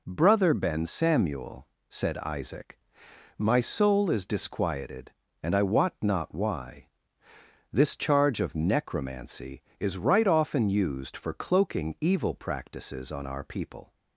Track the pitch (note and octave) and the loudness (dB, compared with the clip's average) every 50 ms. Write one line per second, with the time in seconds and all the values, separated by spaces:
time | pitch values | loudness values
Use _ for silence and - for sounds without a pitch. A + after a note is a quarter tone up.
0 | _ F#2 F#2 - D3+ F#3+ A3 G3+ G3 F3 C#3 G2 F2+ F2 D#2 D#2+ E2 - - - | _ -10 0 4 6 6 6 6 4 4 4 4 2 0 2 0 -2 -2 -2 0
1 | D#3+ E3 D#3+ C3 G2 D#2 C#2+ C2 B1 A#1+ A#1 B1+ - _ _ _ _ _ - - | 2 4 4 4 2 2 0 -4 -6 -8 -10 -14 -16 _ _ _ _ _ -6 -2
2 | - F2 D#2+ E2 - D#2 D2+ D2 - - - F#2 - _ - _ _ _ _ - | -2 -2 -2 -4 -6 -6 -6 -6 -6 -8 -10 -12 -14 _ -20 _ _ _ _ -20
3 | - - - - - - _ - G#2 G#2+ A#2+ B2+ A#2+ - - - G#3 G#3 G3+ G3+ | -20 -20 -20 -20 -20 -20 _ -2 2 4 4 4 2 0 0 2 4 4 4 4
4 | G#3 F#3+ C3+ G#2 F#2 - G#2+ F#2+ - - - - G2+ E2+ D2+ C#2 C2+ - C2+ B1+ | 2 2 0 0 0 -2 -4 -4 -4 -6 -2 -2 0 0 0 -4 -6 -8 -10 -12
5 | C2 - _ _ _ _ _ _ - E2+ F#2 G2 G#2 F#2+ G2+ C3 E3+ F#3 _ _ | -12 -14 _ _ _ _ _ _ -2 0 2 2 2 4 4 2 2 2 _ _
6 | - G#2 G2 F2 D#2 - - E2 G2+ A2 F2+ C#2+ B1 B1 - C2+ - _ _ _ | 0 0 0 0 -2 -4 -4 -4 -2 -2 -2 -4 -8 -10 -14 -18 -20 _ _ _
7 | _ _ _ _ _ - - - - - _ _ _ _ - G2+ D3 - - - | _ _ _ _ _ -20 -20 -20 -20 -20 _ _ _ _ 2 2 2 2 0 -6
8 | - - D3 C#3+ C#3+ D3 A#2 - G2 D2+ - D#2 D#2+ F2+ A2+ D3 - - - E2 | 0 2 4 4 4 2 2 0 -2 -2 0 0 2 2 2 0 0 -2 -4 -4
9 | C#2 C2 C2 C2 A#1+ - - - C#2 C2+ C2+ - _ _ _ _ - G2+ E2+ F2+ | -4 -4 -8 -8 -10 -12 -12 -12 -10 -12 -12 -14 _ _ _ _ -4 -4 -4 -2
10 | E2+ B2 F3+ A3 A3+ G#3 E3 D#3 D3+ - - C#3 A2 G2+ G2 G#2 G2 D#2 C2+ C2 | 0 2 2 2 4 4 4 2 2 0 0 0 2 2 2 2 2 0 -2 -4
11 | C2+ - - - - D#2+ D#2 _ - - F3+ F#3+ G3 _ - G2 D#2 D#2 E2 _ | -8 -10 -12 -8 -8 -8 -6 _ -2 2 2 2 2 _ -2 -4 -2 -4 -4 _
12 | D3+ F3 F#3+ E3 B2 F2 D2 _ - - D2 C2+ - - - C#2 - - - C2 | 0 0 0 2 0 -2 -4 _ -6 -6 -6 -6 -6 -10 -12 -12 -10 -8 -8 -8
13 | C2 B1+ D2 C#2+ C#2 C2+ C2+ C#2 C#2+ _ - G2+ D#2+ _ - - - _ _ _ | -8 -6 -6 -6 -6 -6 -6 -8 -8 _ -6 -6 -6 _ -10 -18 -18 _ _ _
14 | _ _ _ | _ _ _